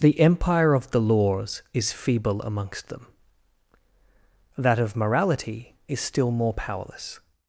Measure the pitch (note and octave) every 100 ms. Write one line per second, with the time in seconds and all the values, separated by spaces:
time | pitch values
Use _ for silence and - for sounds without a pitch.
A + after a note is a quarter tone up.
0 | D3+ D3+ D#3+ F3 - E3+ D#3+ C3+ - B2
1 | A2 A2 G2+ F#2+ G#2 - _ B2+ G#2 -
2 | - A#2 A2 G2+ A2 G#2 G2 - - -
3 | - _ _ _ _ _ _ _ _ _
4 | _ _ _ _ _ - B2+ A#2 A2 A2+
5 | G#2+ B2+ G3 C#3+ - A2 A#2+ _ - C3+
6 | - - B2 A#2 A#2 G#2+ - G2 - -
7 | - - _ _